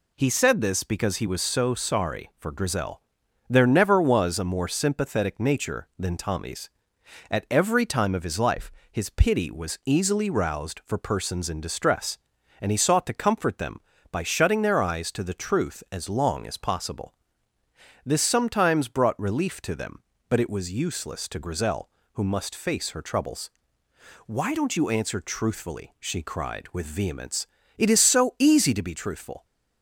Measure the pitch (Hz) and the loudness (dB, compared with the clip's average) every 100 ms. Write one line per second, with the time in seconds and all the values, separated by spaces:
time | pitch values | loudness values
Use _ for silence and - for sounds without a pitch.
0 | _ _ 135 - 254 220 104 92 - 107 | _ _ 0 4 4 4 2 0 -2 0
1 | 107 90 107 92 - 135 123 120 - 110 | 0 0 -2 -2 -2 0 0 -2 -2 0
2 | 85 - - _ 80 71 95 92 57 - | 0 -4 -12 _ -10 -4 -2 -2 -4 -10
3 | _ _ _ _ _ 127 123 143 202 196 | _ _ _ _ _ 6 8 6 6 6
4 | 151 117 90 87 90 90 90 - 147 143 | 6 4 4 0 -2 -2 -2 0 -2 -2
5 | 139 113 98 - 120 143 - 62 - - | -2 0 -2 0 0 0 -2 -8 -12 -6
6 | 92 85 - 87 60 - - _ _ _ | -4 -4 -4 -4 -6 -12 -16 _ _ _
7 | _ - - 107 - 131 196 240 240 117 | _ -20 -4 -4 2 2 4 0 2 2
8 | 101 92 82 80 117 - - - _ - | 2 0 -2 0 0 0 -8 -20 _ -6
9 | 101 - 233 175 80 55 82 - - 151 | -6 4 4 6 0 -6 -8 -6 2 2
10 | 190 208 214 127 85 76 80 - - 104 | 2 0 2 2 0 -2 -6 -12 -6 -6
11 | - 101 - 90 87 78 82 - 160 101 | -2 -2 -2 -4 -4 -6 -6 -2 0 0
12 | - - _ _ _ _ 101 104 - 180 | -4 -10 _ _ _ _ -2 0 4 2
13 | - - 208 220 - - 71 - _ _ | 2 -2 0 0 -2 -4 -8 -10 _ _
14 | _ 90 82 - 165 214 214 185 92 82 | _ -6 -4 2 2 2 2 2 0 -2
15 | 85 - 90 - - 165 78 - - 92 | -6 -6 -6 -8 -2 0 0 -8 -10 -10
16 | 87 107 139 69 55 - - 90 - - | -4 0 0 -2 -10 -8 -4 -4 -6 -10
17 | - _ _ _ _ _ _ _ - _ | -14 _ _ _ _ _ _ _ -20 _
18 | 127 151 - 240 240 214 175 160 127 131 | -2 0 2 2 2 4 4 4 0 2
19 | 120 - 101 117 190 - - 73 55 50 | 2 2 -2 0 -2 -6 -8 -6 -8 -12
20 | _ _ _ 120 117 101 90 101 170 - | _ _ _ 0 0 -4 -4 -4 -4 -4
21 | - - - - 80 82 110 65 - _ | -10 -10 -10 -8 -8 -2 -2 -2 -10 _
22 | _ - 98 98 - - - 147 - 80 | _ -4 -2 -2 -4 -8 -6 -4 -6 -10
23 | - 101 - - - _ _ _ _ _ | -4 -4 -4 -10 -14 _ _ _ _ _
24 | - - - 110 196 311 277 175 120 110 | -20 -20 -8 -4 -2 -2 -2 0 0 0
25 | 110 98 - - 113 - 87 64 - _ | -2 -6 -8 -2 -2 -2 -10 -10 -14 _
26 | - 90 - - 67 53 - 90 76 78 | -6 -6 -6 -6 -6 -8 -8 -8 -6 -2
27 | 98 67 62 - - _ _ - 220 220 | -2 -4 -8 -8 -8 _ _ -2 2 6
28 | - 254 254 _ 285 302 151 101 87 80 | 6 6 2 _ 6 6 4 0 -4 -6
29 | 104 78 - - _ _ _ _ | -8 -8 -12 -16 _ _ _ _